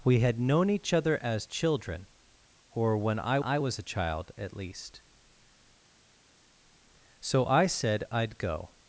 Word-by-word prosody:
We 125 -2 +6
had 120 -1 +3
known 150 +10 +4
each 205 -2 0
other 160 -2 +3
as 115 -3 -2
children, 100 - -2 0.6
or 115 -2 +1
when 110 +1 0
I 130 +5 +1
I 140 +1 0
was 130 -7 -2
a - - -8
child, 80 -1 -4
at - - -9
least. 95 -2 -11 2.2
So 130 -2 +2
I 165 +8 +6
said 115 - 0
I'd 115 -2 -2
go." - - -5
120 Hz, 140 wpm, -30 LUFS, 110-145 Hz, 2.2 s, We